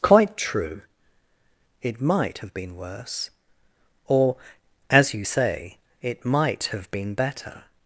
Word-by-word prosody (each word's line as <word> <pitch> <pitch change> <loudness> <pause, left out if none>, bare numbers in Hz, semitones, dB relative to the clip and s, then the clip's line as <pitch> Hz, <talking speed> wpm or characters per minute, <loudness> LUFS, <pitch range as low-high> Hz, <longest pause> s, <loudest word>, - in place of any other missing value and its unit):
"Quite 210 +1 +8
true. 80 - -3 1.0
It 120 -1 -5
might 180 +8 +1
have 105 -4 -13
been 90 -2 -9
worse, 90 +2 -7 0.8
or, 130 -1 +4 0.5
as 135 +1 +8
you 105 -2 -6
say, - - -1 0.2
it 120 -1 -6
might 145 +5 +1
have 100 -4 -5
been 100 0 -5
better. 130 +1 -4
125 Hz, 120 wpm, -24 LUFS, 100-140 Hz, 1.0 s, Quite